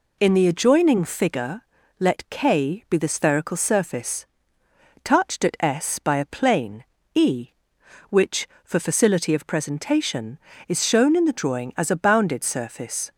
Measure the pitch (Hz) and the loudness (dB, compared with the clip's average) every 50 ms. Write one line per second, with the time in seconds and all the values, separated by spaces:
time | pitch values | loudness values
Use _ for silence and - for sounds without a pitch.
0 | _ _ _ _ 202 196 190 185 185 175 170 - - 240 277 330 359 320 254 196 | _ _ _ _ 2 4 4 4 4 4 2 2 4 4 6 6 6 4 4 2
1 | 165 - - - - - - 127 123 127 170 233 _ _ _ _ _ _ _ _ | 0 -4 -2 -2 -2 -2 -2 -4 -6 -6 -8 -12 _ _ _ _ _ _ _ _
2 | - 180 - - - _ - - 269 285 208 151 139 139 170 220 _ _ - 160 | 0 0 0 0 -8 _ -10 -2 2 2 2 2 0 -2 -4 -8 _ _ -2 -2
3 | 165 151 - - - 156 147 156 156 - 180 170 - - 226 202 175 - - 123 | -2 -2 -2 0 0 2 2 0 -2 -4 -6 -6 -2 0 0 0 0 -2 -8 -8
4 | 113 - - - - _ _ _ _ _ _ _ _ _ _ _ _ _ _ _ | -6 -8 -10 -10 -12 _ _ _ _ _ _ _ _ _ _ _ _ _ _ _
5 | _ - 262 349 381 - - - - - - _ - 151 139 156 - - - - | _ 2 2 2 2 -2 -6 -4 -4 -4 -2 _ -2 -2 -2 -4 -6 -8 -8 -4
6 | _ 156 143 143 143 _ - - 262 262 226 160 120 101 104 113 - _ _ _ | _ -2 -2 -2 -2 _ -6 -2 0 2 2 0 -2 -6 -12 -16 -20 _ _ _
7 | _ _ _ 311 330 247 135 120 120 _ _ _ _ _ _ _ _ - - - | _ _ _ 2 2 2 0 -4 -8 _ _ _ _ _ _ _ _ -20 -20 -20
8 | - _ 202 196 190 - - - - _ _ _ _ _ - 170 - - 156 - | -12 _ 2 2 2 2 -2 -8 -10 _ _ _ _ _ -4 -2 -2 -2 0 2
9 | 240 214 196 170 - - 156 151 - - - 156 - - 143 147 - - 294 302 | 2 2 2 0 0 0 -2 -2 -2 -4 -4 -4 -4 -4 -8 -10 -4 -2 -2 -2
10 | 294 - - 127 113 110 131 - _ - - - - - 175 - - - - 220 | 0 -4 -6 -6 -8 -10 -14 -16 _ -20 -20 -20 -8 -6 -4 -4 -2 2 2 4
11 | 247 294 320 349 339 320 247 - - 139 127 123 123 127 - - 170 - 190 165 | 4 4 4 2 2 0 0 -2 -4 -2 -2 -4 -6 -6 -6 -6 -2 -2 -2 0
12 | - 202 214 226 214 170 139 117 - - - 135 117 117 - - 123 110 - - | 2 4 4 4 2 0 -2 -4 -6 -6 -6 -6 -8 -8 -10 -14 -12 -10 -8 -10
13 | - - _ | -10 -10 _